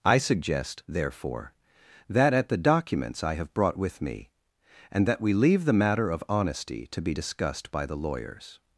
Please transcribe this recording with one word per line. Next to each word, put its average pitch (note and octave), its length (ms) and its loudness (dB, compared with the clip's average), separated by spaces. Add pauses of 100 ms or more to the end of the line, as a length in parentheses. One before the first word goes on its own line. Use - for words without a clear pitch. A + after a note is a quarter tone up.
I A2+ 140 6
suggest, D#2+ 680 -2
therefore, C#2 640 -6 (560)
that C3 240 4
at B2+ 160 0
the A2+ 80 0
documents E2+ 680 0
I D#2+ 120 -2
have D#2+ 180 -6
brought G2 240 2
with F#2 240 -4
me, A#1+ 280 -8 (640)
and G2+ 160 2
that A2+ 140 0
we G#2 120 2
leave D#3+ 320 4
the D3 80 4
matter G#2 360 4
of E2 180 -4
honesty D2 600 -2
to - 140 -8
be E2 140 -2
discussed - 580 -6
by D2 140 -4
the D2 120 -8
lawyers." C#2+ 640 -8 (180)